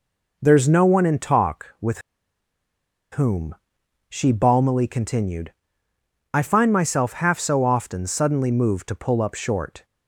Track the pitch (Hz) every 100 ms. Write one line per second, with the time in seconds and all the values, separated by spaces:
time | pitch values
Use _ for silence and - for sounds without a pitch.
0 | _ _ _ _ 139 147 131 165 185 185
1 | 175 147 - 131 87 76 - _ 110 113
2 | - _ _ _ _ _ _ _ _ _
3 | _ - 123 92 80 - _ _ _ _
4 | _ - 139 110 123 123 135 127 120 123
5 | 110 120 98 85 82 _ _ _ _ _
6 | _ _ _ 143 143 208 233 202 160 147
7 | 123 - 175 170 - 143 123 123 - 92
8 | 92 - 151 143 131 120 117 95 - 107
9 | - 117 107 - - 101 76 - _ _